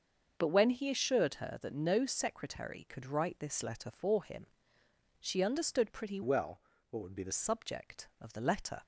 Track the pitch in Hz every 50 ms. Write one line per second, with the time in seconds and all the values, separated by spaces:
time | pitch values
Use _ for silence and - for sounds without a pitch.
0 | _ _ _ _ _ _ _ _ 170 151 165 196 220 247 247 247 277 277 262 -
1 | - - 269 233 175 143 - - - - 120 113 - - - 139 151 165 190 226
2 | 269 247 - - - 226 _ - - 139 - 123 117 - - - - _ - -
3 | 123 131 143 151 165 180 - _ 151 143 - - 123 113 113 - - 117 - -
4 | - 190 220 202 - - - - - _ _ _ _ _ _ _ _ _ _ _
5 | _ _ _ _ - - - 185 185 208 262 320 320 - - 269 226 - - -
6 | 233 202 202 196 208 - 139 120 80 78 90 _ _ _ _ _ _ _ - 113
7 | 98 92 95 101 90 92 95 - - - 220 - - - 127 - - _ - -
8 | - - _ _ - 117 - 110 117 147 202 - - - - - -